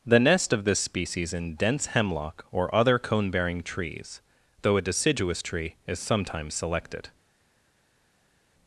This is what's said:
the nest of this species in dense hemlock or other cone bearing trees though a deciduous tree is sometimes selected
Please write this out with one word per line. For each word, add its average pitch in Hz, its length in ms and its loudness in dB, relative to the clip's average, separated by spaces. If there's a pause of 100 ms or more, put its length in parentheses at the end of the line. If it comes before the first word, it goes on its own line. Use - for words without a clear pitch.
the 117 160 8
nest 156 320 4
of 104 140 2
this 98 140 4
species 87 520 -4
in 85 220 -6
dense 107 340 -2
hemlock 82 640 -2
or 90 220 -2
other 120 240 4
cone 104 320 -2
bearing 87 320 -2
trees - 580 -10 (440)
though 104 120 4
a 98 60 4
deciduous 92 640 0
tree 80 320 -8 (100)
is 87 140 -6
sometimes 85 560 -2
selected - 560 -6 (1600)